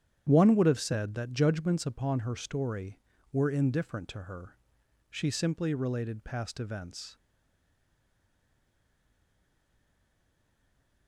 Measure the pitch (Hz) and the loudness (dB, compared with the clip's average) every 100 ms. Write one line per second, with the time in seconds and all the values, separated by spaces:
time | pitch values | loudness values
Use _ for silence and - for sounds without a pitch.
0 | _ _ - 147 208 214 165 131 - 113 | _ _ 4 8 8 8 6 4 -2 -4
1 | 104 110 120 123 151 160 165 170 - - | -4 -6 -6 2 2 2 -2 -2 -4 -4
2 | 139 135 113 117 - 139 131 104 95 - | -2 -2 -2 -8 -6 -4 -4 -6 -8 -14
3 | _ _ _ 135 143 143 139 143 165 110 | _ _ _ -2 0 2 2 0 -4 -10
4 | 90 104 92 92 90 _ _ _ _ _ | -10 -14 -12 -14 -14 _ _ _ _ _
5 | _ - 151 - 165 160 165 139 127 123 | _ -4 -4 0 -2 0 -2 -2 -2 -2
6 | 113 110 - 123 113 - 110 107 87 - | -4 -8 -8 -8 -8 -8 -8 -8 -10 -14
7 | - - _ _ _ _ _ _ _ _ | -16 -20 _ _ _ _ _ _ _ _
8 | _ _ _ _ _ _ _ _ _ _ | _ _ _ _ _ _ _ _ _ _
9 | _ _ _ _ _ _ _ _ _ _ | _ _ _ _ _ _ _ _ _ _
10 | _ _ _ _ _ _ _ _ _ _ | _ _ _ _ _ _ _ _ _ _